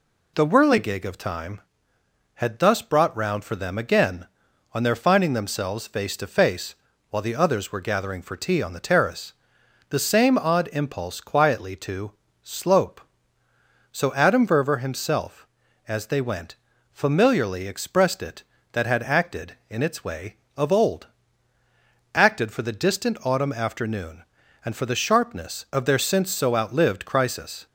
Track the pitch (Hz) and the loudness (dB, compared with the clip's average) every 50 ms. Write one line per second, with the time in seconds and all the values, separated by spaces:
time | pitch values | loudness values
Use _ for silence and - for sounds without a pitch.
0 | _ _ _ _ _ _ _ - 156 151 185 262 294 294 254 214 - 110 98 95 | _ _ _ _ _ _ _ 0 0 4 6 4 6 6 4 2 2 -2 -4 -4
1 | 90 98 87 - - 104 87 82 80 87 104 101 _ _ _ _ _ _ _ _ | -6 -8 -8 -6 -6 -6 -6 -6 -8 -10 -12 -14 _ _ _ _ _ _ _ _
2 | _ _ _ _ _ _ _ - 120 117 110 - 170 196 233 - - _ 151 147 | _ _ _ _ _ _ _ -4 -4 -4 -2 2 2 2 2 2 -2 _ 2 2
3 | 165 165 - 110 107 104 104 104 - - 113 90 95 90 92 107 117 - 208 214 | 2 2 0 -4 -4 -2 -2 -4 -6 -8 -8 -6 -6 -6 -6 -6 -2 2 2 2
4 | 160 95 92 87 - _ _ _ _ _ _ _ _ _ - 113 120 120 117 - | 2 2 -2 -8 -14 _ _ _ _ _ _ _ _ _ -4 0 0 0 0 2
5 | - 175 185 202 185 160 131 113 101 98 - - 98 92 101 117 - - - 110 | 4 4 4 4 4 2 0 -2 -2 -4 -4 -4 -4 -4 -4 -6 -8 -8 -6 -6
6 | 101 98 - - 101 - - - 185 127 90 90 - - - _ _ _ _ _ | -4 -4 -6 -8 -10 -2 2 4 4 4 2 -4 -10 -12 -14 _ _ _ _ _
7 | _ _ - 104 104 113 113 131 175 175 127 101 95 - - 101 90 110 104 98 | _ _ -6 -4 -4 -4 0 0 0 2 2 -2 -4 -6 -8 -8 -4 -2 -4 -2
8 | 95 98 95 92 - - 95 - - - 185 156 107 85 87 82 - - 175 170 | -2 -4 -8 -8 -10 -12 -12 -8 -4 -2 -2 -2 -2 -4 -8 -10 -2 2 2 2
9 | 120 85 87 - - - _ _ _ _ _ _ _ _ _ _ _ _ - 139 | 2 0 -4 -10 -16 -16 _ _ _ _ _ _ _ _ _ _ _ _ -4 -2
10 | - - - 214 240 269 254 - - 160 165 175 170 - - 143 147 139 - - | 0 2 4 4 4 4 4 2 2 2 0 0 0 -2 -4 -4 -4 -4 -6 -8
11 | 87 90 - - - - - 143 151 151 123 - 95 95 95 - - - 95 95 | -8 -8 -10 -12 -12 -2 4 4 4 4 4 0 -6 -12 -12 -10 -8 -8 -6 -6
12 | 104 101 _ _ _ _ _ _ _ - - - - 170 190 185 120 - _ - | -8 -10 _ _ _ _ _ _ _ -14 -14 -6 2 4 4 4 4 0 _ -20
13 | - _ _ _ _ _ _ _ _ _ _ _ _ _ _ _ _ _ - - | -20 _ _ _ _ _ _ _ _ _ _ _ _ _ _ _ _ _ -6 -2
14 | - 135 - 139 147 175 220 254 240 190 175 147 135 139 147 123 127 135 127 - | -2 -2 2 4 4 6 6 4 4 4 4 2 4 2 -2 -2 -2 -6 -6 -6
15 | - - 151 120 - - - - - _ _ _ _ _ _ _ _ - 110 110 | -4 -2 -2 -2 -4 -8 -14 -20 -20 _ _ _ _ _ _ _ _ -6 -6 -6
16 | - _ 147 143 127 120 104 87 85 - - _ _ _ _ _ _ _ _ - | -4 _ -2 -2 -2 -2 -6 -8 -8 -14 -18 _ _ _ _ _ _ _ _ -2
17 | - 143 143 165 220 269 254 170 117 98 92 90 92 98 95 - - - - 180 | 0 0 4 4 4 4 4 2 0 -2 -4 -6 -6 -8 -8 -10 -12 -2 4 4
18 | 190 170 - - 90 80 - - _ _ _ _ _ _ - 117 110 117 123 117 | 4 4 2 -6 -10 -12 -12 -16 _ _ _ _ _ _ -4 -4 0 0 0 -2
19 | 117 123 143 - - - - 80 80 82 - _ _ _ 110 113 139 165 - - | 0 0 0 0 0 0 -8 -12 -12 -12 -16 _ _ _ -4 -4 -4 -4 -4 -8
20 | _ 98 82 78 87 107 _ _ _ _ _ - 147 147 190 214 226 147 85 78 | _ -8 -8 -8 -10 -14 _ _ _ _ _ -4 0 2 4 4 4 2 0 -6
21 | - _ _ _ _ _ _ _ _ _ _ _ _ _ _ _ _ _ _ _ | -14 _ _ _ _ _ _ _ _ _ _ _ _ _ _ _ _ _ _ _
22 | _ _ - 156 190 214 214 - 117 107 - - 110 120 110 104 - 190 196 - | _ _ 4 4 4 4 4 2 -4 -4 -4 -6 -4 -4 -4 0 0 0 0 0
23 | - 240 220 - - 131 127 131 143 143 131 113 113 110 - - 120 110 110 101 | -2 -4 -4 -2 -2 -2 0 0 0 -2 -2 -2 -4 -4 -2 -4 -4 -4 -4 -4
24 | 87 80 82 87 - _ _ _ _ _ _ _ - 117 110 - 135 113 123 - | -6 -10 -14 -18 -20 _ _ _ _ _ _ _ -10 -10 -6 -6 -4 -4 -2 -4
25 | - - 214 233 240 233 - 90 82 - - - - _ - 139 120 139 139 139 | 2 4 4 4 4 2 -6 -12 -12 -10 -12 -14 -12 _ -4 -2 2 2 2 2
26 | - - 190 190 185 190 - - 143 127 120 113 110 101 113 151 170 123 95 95 | 2 0 0 0 0 -2 -4 0 0 2 2 0 0 0 2 2 2 2 2 -2
27 | - - - 135 127 120 - - - - - - - _ | -8 -2 0 0 0 0 -4 -10 -12 -14 -16 -16 -16 _